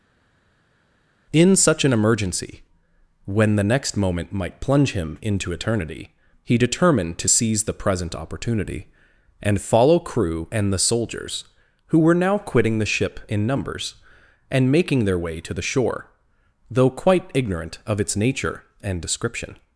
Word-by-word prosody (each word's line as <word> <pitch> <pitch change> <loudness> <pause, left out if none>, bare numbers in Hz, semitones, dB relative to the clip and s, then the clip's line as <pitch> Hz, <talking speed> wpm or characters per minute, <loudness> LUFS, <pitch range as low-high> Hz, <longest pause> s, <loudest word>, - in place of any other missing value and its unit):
In 175 +5 +7
such 155 -4 +5
an 135 - +4
emergency, 105 -4 0 0.6
when 105 +1 +2
the 100 - +2
next 130 +7 0
moment 90 -4 -3
might 90 -4 -7
plunge 140 0 +2
him 80 -7 -7
into 100 -5 -3
eternity, 85 -2 -5 0.3
he 120 - +2
determined 120 - +2
to 95 - 0
seize 110 +1 +4
the - - -4
present 90 -5 -3
opportunity, 115 -6 -6 0.6
and 100 -2 0
follow 125 +9 +5
crew 80 - -4
and 100 -3 -1
the 95 - -2
soldiers, 115 +3 0 0.4
who 160 - +3
were 165 +1 +6
now 190 +4 +2
quitting 115 - 0
the 105 - 0
ship - - -1
in 105 -1 -2
numbers, 135 +4 -4 0.5
and 130 -1 +2
making 145 -5 +3
their 95 -3 0
way 85 -1 -7
to - - -9
the - - -7
shore, - - -2 0.6
though 130 0 +4
quite 185 +6 +2
ignorant 90 -11 -4
of 105 -1 -3
its 105 +1 -1
nature 125 +6 -2 0.2
and 95 -4 -6
description. - - -5
110 Hz, 150 wpm, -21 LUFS, 95-135 Hz, 0.6 s, In